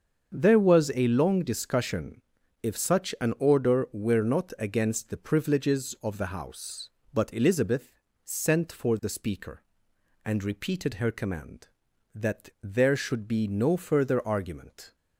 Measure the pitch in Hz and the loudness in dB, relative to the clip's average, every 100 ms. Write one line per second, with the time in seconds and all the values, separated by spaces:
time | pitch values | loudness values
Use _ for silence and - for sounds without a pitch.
0 | _ _ _ 147 175 226 190 170 143 127 | _ _ _ 0 4 6 8 6 4 0
1 | 123 120 170 190 165 107 - 127 - 90 | 2 4 4 2 0 -4 -2 -2 -2 -6
2 | 71 - _ _ _ _ 113 - - 185 | -6 -14 _ _ _ _ -6 -4 0 0
3 | 190 - 120 - 139 143 127 127 123 107 | 0 -4 -4 0 4 4 4 2 0 -4
4 | 107 117 110 151 180 - 107 110 110 110 | 0 2 2 0 -2 -8 -2 0 0 -2
5 | - 104 - 156 147 143 143 139 131 - | -8 -12 -2 -2 2 0 2 -2 -4 -8
6 | 110 101 92 90 65 - - - - _ | -8 -6 -6 -6 -12 -14 -16 -16 -18 _
7 | _ 110 107 113 131 170 98 131 - _ | _ -2 -2 2 2 4 0 -2 -4 _
8 | _ _ - - - 160 165 - 120 110 | _ _ -10 -4 2 2 0 -4 0 0
9 | 107 - 113 98 - - _ _ _ _ | -2 -4 -6 -6 -10 -16 _ _ _ _
10 | _ _ 107 107 101 101 - 185 151 - | _ _ -4 -2 -2 -4 -4 -4 -4 -2
11 | 117 - 101 85 67 - - _ _ _ | -4 -2 -6 -6 -10 -20 -20 _ _ _
12 | _ 107 107 - - _ 101 104 131 143 | _ -6 -4 -4 -12 _ -6 2 2 2
13 | - 120 107 113 107 101 127 175 - 151 | -2 -6 -2 -2 0 0 0 0 0 0
14 | 135 127 110 107 90 73 65 - - _ | 2 -2 0 -4 -4 -12 -14 -20 -20 _
15 | _ | _